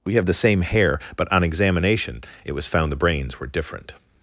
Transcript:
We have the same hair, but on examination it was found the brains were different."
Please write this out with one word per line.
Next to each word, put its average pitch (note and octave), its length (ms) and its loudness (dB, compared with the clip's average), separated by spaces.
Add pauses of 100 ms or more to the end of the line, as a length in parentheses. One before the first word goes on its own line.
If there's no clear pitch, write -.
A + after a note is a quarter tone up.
We G2+ 120 -2
have G#2+ 100 4
the F2+ 80 2
same G2+ 280 4
hair, F2 380 2 (160)
but - 160 -2
on F#2 120 4
examination F2 800 0 (220)
it - 80 -8
was C#2+ 140 -6
found D#2+ 240 0
the C#2 120 -2
brains C#2+ 360 -2
were C2+ 80 -10
different." - 460 -8 (300)